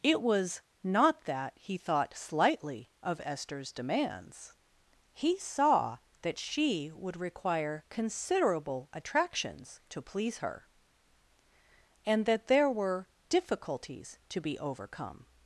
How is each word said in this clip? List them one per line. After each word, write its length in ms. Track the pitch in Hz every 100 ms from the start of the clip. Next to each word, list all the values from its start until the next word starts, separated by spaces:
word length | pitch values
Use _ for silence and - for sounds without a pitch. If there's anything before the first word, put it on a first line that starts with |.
It 180 | 269 320
was 400 | 233 202 185 - _ _
not 420 | 185 202 302 302
that 280 | - 131 135
he 220 | _ - 185
thought 380 | - 151 -
slightly 760 | - - 156 208 320 151 117 117 _
of 180 | 180 165
Esther's 480 | 151 143 - 139 135
demands; 840 | - 127 214 233 95 90 - - _ _ _ _ _ _
he 260 | - 311 381
saw 600 | - - 294 226 117 117 _ _
that 180 | 170 160
she 520 | - - 302 175 147
would 260 | 160 185 175
require 680 | 180 - 185 170 151 151 _
considerable 1000 | - 226 - - 370 277 160 151 131 131
attractions 840 | 160 - 294 349 - - 76 - - _
to 120 | -
please 380 | - 196 226 -
her, 280 | 92 - _ _ _ _ _ _ _ _ _ _ _ _ _ _
and 200 | - 214
that 220 | 214 226 -
there 220 | 262 285
were 380 | 220 196 185 185 _ _
difficulties 880 | 359 359 202 - 131 - - - - _
to 120 | 185
be 160 | 156 143
overcome. 680 | 147 131 101 - 95 73 - _